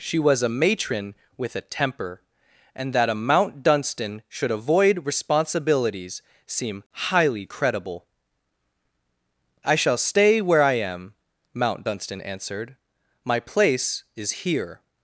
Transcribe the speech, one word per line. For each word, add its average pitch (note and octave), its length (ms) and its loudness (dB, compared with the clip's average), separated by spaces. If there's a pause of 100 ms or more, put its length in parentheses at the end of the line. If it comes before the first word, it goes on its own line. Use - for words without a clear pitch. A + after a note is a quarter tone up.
She - 140 -2
was C#3+ 240 4
a A#2+ 80 2
matron A#2 640 0 (240)
with B2+ 180 -6
a F#2+ 60 -4
temper, G2+ 600 -6 (500)
and C3 180 -8
that A#2+ 160 2
a A2+ 60 -2
Mount C#3 480 0
Dunstan B2 640 0
should - 220 -4
avoid D#3 560 2
responsibilities C#3 1200 -2 (240)
seem G2+ 440 -6
highly C#3+ 540 0
credible. F#2+ 640 -4 (1600)
"I D3 120 4
shall C3+ 220 2
stay G#3 440 4
where F3 220 4
I C#3 100 4
am," F#2+ 400 -4 (400)
Mount A#2+ 320 -2
Dunstan G2+ 380 -6
answered. G2+ 560 -10 (480)
"My A#2+ 140 0
place - 640 0 (120)
is G#2+ 320 -6
here." G2+ 320 -2 (240)